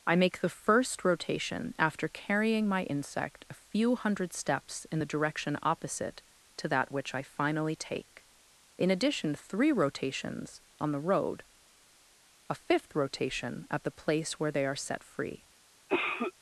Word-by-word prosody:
I 165 - +7
make 180 0 +5
the 180 - +1
first 225 +5 +3
rotation 230 +7 0
after 160 -1 +2
carrying 215 +6 +2
my 190 -2 +2
insect 140 -1 -4
a - - -11
few 230 +4 +2
hundred 200 -6 -1
steps - - -2
in 160 -1 0
the 150 - 0
direction 150 -1 -1
opposite 160 +2 -2 0.3
to - - -3
that - - +2
which 140 -1 -4
I 130 +1 -3
finally 155 +2 0
take; - - -8 0.5
in 180 - +4
addition, 190 - +2
three 250 - +2
rotations 140 - -1 0.2
on 150 0 0
the 140 - -2
road; 195 +5 +1 1.1
a - - -1
fifth 340 - +1
rotation 140 -3 -2
at - - -2
the - - -2
place 160 -1 -1
where 155 -1 +1
they 140 -2 +1
are 135 0 0
set 135 - -4
free. - - -7
160 Hz, 150 wpm, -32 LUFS, 150-205 Hz, 1.1 s, I